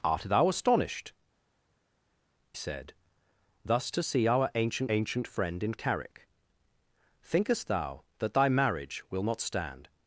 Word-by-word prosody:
'Art - - +1
thou - - +5
astonished,' - - +1 1.4
said, - - -8 0.7
'thus 120 +2 +1
to 175 - -1
see 130 -8 +2
our 130 +3 +3
ancient 115 +2 0
ancient 110 +3 0
friend 90 +1 -3
in 110 +1 -1
Carrick? - - -4 0.9
Thinkest 205 +7 +1
thou 85 -10 -3 0.2
that 110 0 -2
thy 135 0 +6
marriage 130 - +1
will 95 +1 -3
not 115 +1 -1
stand? 75 -7 -4
115 Hz, 125 wpm, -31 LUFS, 95-130 Hz, 1.4 s, thy